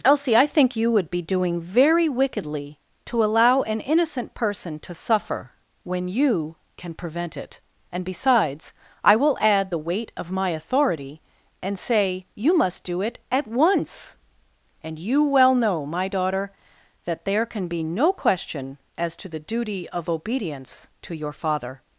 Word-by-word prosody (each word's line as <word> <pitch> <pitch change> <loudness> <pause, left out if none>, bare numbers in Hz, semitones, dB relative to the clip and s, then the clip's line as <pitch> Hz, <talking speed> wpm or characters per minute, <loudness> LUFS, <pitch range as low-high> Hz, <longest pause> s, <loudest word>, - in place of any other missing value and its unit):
Elsie, 275 -2 +5
I 260 +5 +7
think 275 -4 +3
you 230 +1 +2
would 195 -7 +1
be 175 0 -1
doing 175 0 -1
very 285 - +4
wickedly 155 - -3 0.3
to 230 -2 +1
allow 230 +5 +5
an 220 -2 -3
innocent 310 -4 0
person 190 -8 -3
to 175 - -10
suffer 215 +5 -1 0.3
when 180 0 -3
you 185 - 0 0.2
can 170 -2 -10
prevent 170 0 -6
it; - - -10 0.3
and 180 +1 -4
besides, 185 - +1 0.3
I 205 - +8
will 285 +5 +3
add 200 -3 +3
the 170 -4 -3
weight 190 +8 -3
of 180 - -8
my 190 -1 0
authority, 160 - -1 0.4
and 195 +1 -3
say 190 -4 0
you 295 - +2
must 185 - +1
do 180 0 -2
it 225 +4 -3
at 265 +4 +1
once; 295 - +1 0.7
and 160 0 -7
you 255 - +2
well 265 -2 +6
know, 210 - +1
my 175 +5 -2
daughter, 190 +1 -2 0.5
that 170 -2 -5
there 210 +3 +1
can 210 -5 -5
be 170 -1 -3
no 225 - +2
question 140 - -2 0.2
as 170 -1 -3
to - - -8
the 160 -3 -7
duty 205 +1 -4
of 175 -2 -6
obedience 165 - -4
to - - -9
your 150 -2 -5
father." 140 -6 -4
190 Hz, 165 wpm, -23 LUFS, 170-240 Hz, 0.7 s, I